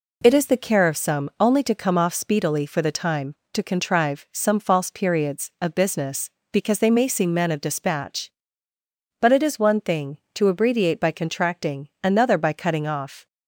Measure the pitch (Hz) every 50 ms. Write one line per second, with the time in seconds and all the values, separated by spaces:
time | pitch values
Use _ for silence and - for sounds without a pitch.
0 | _ _ _ _ - 240 254 294 277 - 269 226 - - 220 202 180 165 151 -
1 | - - 151 143 143 143 _ _ 208 240 262 285 262 - 220 - - 196 180 175
2 | 170 175 - - - - 208 214 185 160 151 151 147 147 - 175 160 156 - -
3 | - 170 160 147 139 135 151 _ _ _ - 220 196 - 190 180 - - 190 170
4 | 156 147 143 - - _ _ - - 214 208 208 - - 185 185 180 - _ -
5 | 202 180 175 160 147 147 143 - - - _ _ 180 170 - 180 185 196 - 170
6 | 143 135 139 - - - _ _ _ _ - 208 - - 208 - 226 226 233 233
7 | 262 262 - - 190 175 170 170 175 170 156 147 - 156 - - _ 190 160 147
8 | 139 - - - - - _ _ _ _ _ _ _ _ _ _ _ _ _ _
9 | _ _ _ _ - 240 262 277 311 302 - - 214 214 214 214 _ - 170 156
10 | 143 139 147 _ _ _ _ - 208 196 180 - 220 240 247 233 190 165 156 -
11 | - 160 160 - 165 165 - - 185 170 175 _ - 156 139 139 147 _ _ _
12 | - 190 196 214 247 247 208 160 165 156 151 - - 180 160 156 151 151 151 143
13 | 135 131 - - - _ _ _ _